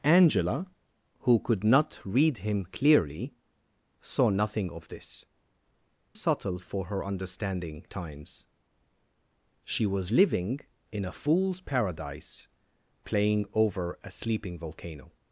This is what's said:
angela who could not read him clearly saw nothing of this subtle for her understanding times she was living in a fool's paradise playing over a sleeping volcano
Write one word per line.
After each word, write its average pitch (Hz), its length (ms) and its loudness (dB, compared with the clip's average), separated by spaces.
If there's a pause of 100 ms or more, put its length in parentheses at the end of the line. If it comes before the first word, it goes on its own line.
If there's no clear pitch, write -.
angela 143 640 4 (520)
who 120 200 4
could 104 240 0
not 127 400 2
read 127 360 2
him 104 320 -2
clearly 107 640 2 (680)
saw - 300 2
nothing 101 420 0
of 82 160 -10
this - 380 -8 (880)
subtle 104 460 -2
for 95 280 -4
her 92 180 -4
understanding 92 840 -4
times 76 580 -8 (1160)
she - 220 -2
was 95 260 -2
living 127 480 2 (320)
in 101 120 -4
a 90 80 -4
fool's 185 480 -2
paradise 80 880 -6 (560)
playing 104 480 2
over 98 520 0
a - 80 -8
sleeping 101 460 -2
volcano 78 540 -10 (200)